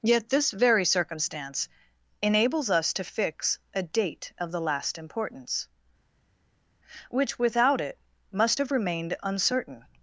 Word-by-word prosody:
Yet 235 0 +3
this 280 +2 +4
very 220 -2 +4
circumstance 155 - 0 0.5
enables 220 +5 +3
us 165 -2 +3
to 190 - -2
fix 185 -3 -1
a 190 - -2
date 180 +1 -3
of 175 -1 -4
the 175 -1 -3
last 150 -1 -1
importance, 160 - -5 1.4
which 270 0 -1
without 240 +3 +4
it - - -6 0.3
must 225 +6 +2
have 280 -1 -1
remained 175 -10 -1
uncertain. 195 - -1
200 Hz, 125 wpm, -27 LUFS, 165-240 Hz, 1.4 s, this